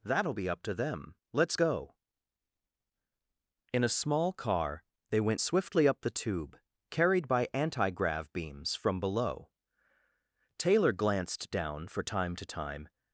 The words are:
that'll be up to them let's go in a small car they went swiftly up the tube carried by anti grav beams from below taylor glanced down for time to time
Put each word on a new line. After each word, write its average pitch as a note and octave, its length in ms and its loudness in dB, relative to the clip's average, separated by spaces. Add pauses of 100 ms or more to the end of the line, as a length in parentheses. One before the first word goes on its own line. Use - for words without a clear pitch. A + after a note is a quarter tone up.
that'll D3+ 300 0
be G2 160 -2
up F2 160 -2
to G#2 100 -2
them F#2+ 420 -4 (160)
let's D#3+ 240 2
go C3 420 0 (1800)
in B2 100 4
a A2+ 60 2
small D#3 420 0
car E2 520 -2 (260)
they A2 100 4
went G#2+ 220 0
swiftly F3 480 2
up C3+ 140 2
the - 100 -2
tube F2 480 -4 (320)
carried F3 360 2
by B2 260 2
anti C3+ 380 0
grav D#2+ 420 -2
beams D2 420 -6
from F#2+ 260 0
below G2 500 -2 (1040)
taylor F3+ 360 4
glanced G2 580 0
down D#2 380 -4
for F#2+ 140 -4
time F2+ 340 -2
to - 80 -10
time D2+ 440 -8 (240)